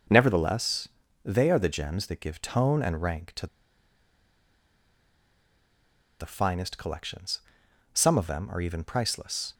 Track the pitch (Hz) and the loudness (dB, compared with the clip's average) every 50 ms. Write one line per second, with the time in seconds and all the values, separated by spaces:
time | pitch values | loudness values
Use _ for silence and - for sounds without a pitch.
0 | _ - 101 117 127 131 98 85 80 85 98 - - - - - - - _ _ | _ 8 6 8 8 8 4 4 2 2 0 0 -2 -2 -4 -4 -6 -12 _ _
1 | _ _ _ _ _ - 95 120 135 165 180 131 92 82 76 - 73 73 80 98 | _ _ _ _ _ -2 2 2 4 4 4 4 2 0 0 -2 -4 -4 -4 -6
2 | - - 85 - - 78 78 - - - - 120 127 135 147 151 - 90 82 78 | -4 -6 -10 -8 -8 -10 -8 -8 -12 -2 0 2 2 4 2 0 0 -2 -2 -2
3 | 87 87 82 78 87 - - - - - _ _ _ _ _ _ _ _ _ _ | -2 -2 -4 -4 -8 -12 -12 -12 -12 -12 _ _ _ _ _ _ _ _ _ _
4 | _ _ _ _ _ _ _ _ _ _ _ _ _ _ _ _ _ _ _ _ | _ _ _ _ _ _ _ _ _ _ _ _ _ _ _ _ _ _ _ _
5 | _ _ _ _ _ _ _ _ _ _ _ _ _ _ _ _ _ _ _ _ | _ _ _ _ _ _ _ _ _ _ _ _ _ _ _ _ _ _ _ _
6 | _ _ _ _ 82 - - - 101 95 90 87 92 - - - - 82 78 80 | _ _ _ _ -14 -14 -2 0 2 2 2 0 -4 -6 -8 -8 -8 -8 -8 -6
7 | - - - - 90 - - - _ - _ _ _ _ _ _ _ _ _ - | -8 -12 -12 -12 -8 -8 -8 -8 _ -20 _ _ _ _ _ _ _ _ _ 4
8 | - 160 170 120 85 80 73 76 98 113 87 90 87 85 85 82 80 - - 123 | 4 6 4 4 2 0 -4 -6 -6 -6 -4 -2 -2 -2 -4 -6 -8 -4 -2 -2
9 | 113 - - - - - - - - - - | -2 -2 -4 -6 -8 -8 -8 -8 -8 -8 -10